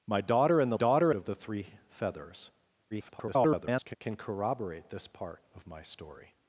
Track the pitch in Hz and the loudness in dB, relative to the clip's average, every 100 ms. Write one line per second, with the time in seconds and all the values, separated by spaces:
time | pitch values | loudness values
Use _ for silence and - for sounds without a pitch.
0 | - 101 101 117 151 165 127 110 117 143 | 0 -2 4 4 6 6 4 4 4 6
1 | 165 113 87 98 - 104 95 - _ - | 4 2 -2 -8 -6 -8 -8 -18 _ -4
2 | 104 82 76 92 - _ _ _ _ 107 | -4 -4 -14 -16 -18 _ _ _ _ -10
3 | - - 147 135 123 87 90 123 - - | -10 -10 -2 4 4 4 0 -2 -4 -8
4 | - 107 - 98 107 123 98 82 - 98 | -6 -6 -6 -2 -2 -2 -6 -8 -10 -12
5 | - - 90 82 _ 92 - 78 78 - | -12 -12 -12 -12 _ -20 -16 -16 -14 -16
6 | 78 65 - _ | -16 -18 -20 _